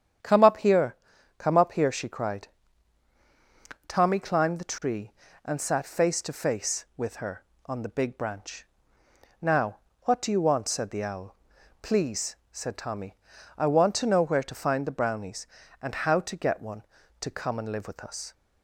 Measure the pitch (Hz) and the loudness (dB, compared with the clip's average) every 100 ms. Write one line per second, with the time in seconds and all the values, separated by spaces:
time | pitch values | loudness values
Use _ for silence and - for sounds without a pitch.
0 | _ _ - 208 220 220 208 185 131 - | _ _ 2 8 8 8 4 4 2 -4
1 | _ _ _ _ 156 165 175 - 143 - | _ _ _ _ 4 6 4 2 0 0
2 | 120 - 110 101 - _ _ _ _ _ | -8 -6 -6 -6 -12 _ _ _ _ _
3 | _ _ _ _ _ _ - - - - | _ _ _ _ _ _ -20 -20 -4 2
4 | 180 190 - 170 160 170 180 - 139 110 | 4 2 0 2 2 0 -8 -6 -4 -4
5 | 110 _ - - - 147 - 139 - - | -8 _ -20 -16 -8 -6 -2 -2 -2 0
6 | 170 165 - - 156 110 - - - - | 0 0 -8 -4 -2 -2 -4 -6 -10 -6
7 | 117 - 110 95 _ _ - 127 113 143 | -6 -4 -8 -8 _ _ -10 -8 -4 -2
8 | 131 - 113 98 - - _ _ _ _ | -2 -2 -6 -6 -14 -18 _ _ _ _
9 | _ _ _ _ 165 156 107 - _ _ | _ _ _ _ 2 2 2 -6 _ _
10 | - 247 - 202 160 135 107 - 104 104 | 0 0 2 2 4 2 0 -4 -4 -4
11 | 104 98 98 _ _ _ _ _ - 214 | -6 -6 -12 _ _ _ _ _ 0 0
12 | 143 104 - - _ - 127 104 123 104 | 0 -4 -8 -12 _ -10 -10 -8 -8 -8
13 | 98 _ _ - - - 147 156 190 - | -10 _ _ -20 -20 -2 2 4 4 2
14 | 240 190 156 147 131 - 143 135 143 135 | 2 2 4 0 -2 -4 0 0 -2 -2
15 | 117 110 98 101 - - - - 135 - | -2 -2 -8 -12 -16 -20 -20 -12 -10 -4
16 | 160 165 180 180 143 - 110 107 - _ | 0 0 0 -4 -2 -2 -6 -12 -16 _
17 | _ _ 135 - 127 117 110 107 - - | _ _ -12 -6 -6 -4 -4 -6 -8 -14
18 | - - - _ _ _ | -14 -14 -14 _ _ _